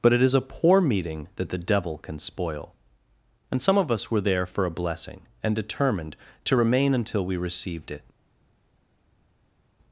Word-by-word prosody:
But 120 0 +7
it 120 +1 +4
is 130 0 +5
a 135 - +5
poor 170 +8 +4
meeting 85 - -1
that - - -4
the 90 - -3
devil 90 -3 -1
can 80 0 -10
spoil, 75 -1 -5 0.8
and 130 - 0
some 195 +9 +5
of 185 -9 +2
us 110 -4 0
were 110 -3 +1
there 95 -2 +1
for 90 +2 -2
a 90 - -2
blessing 85 -1 -5 0.2
and 110 -1 +1
determined 105 - -2 0.3
to 130 - +3
remain 130 +3 +4
until 105 -5 -1
we 95 0 -2
received 90 -2 -2
it. 75 0 -9
100 Hz, 170 wpm, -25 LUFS, 85-125 Hz, 0.8 s, But